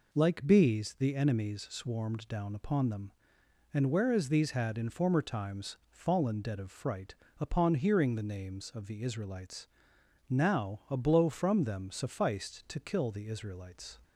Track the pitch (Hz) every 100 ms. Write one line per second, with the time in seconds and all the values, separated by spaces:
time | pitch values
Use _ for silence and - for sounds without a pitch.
0 | _ 147 160 170 143 202 139 107 104 -
1 | 135 139 143 117 104 104 - - 127 113
2 | 110 110 - 110 101 104 - 143 127 101
3 | 98 _ _ _ _ _ _ 147 135 165
4 | 254 226 131 151 156 127 113 110 117 -
5 | 180 170 - 110 98 98 98 - _ _
6 | - 185 127 107 110 101 95 - 143 95
7 | 95 - - _ 156 - 170 156 180 208
8 | 135 113 104 101 95 95 - 117 101 107
9 | 123 110 101 92 92 - - _ _ _
10 | _ _ _ 127 175 175 98 107 _ 135
11 | 127 165 170 - 180 214 117 95 95 -
12 | 127 - 185 101 - - - 143 - 196
13 | 123 104 107 110 104 90 90 90 - -
14 | _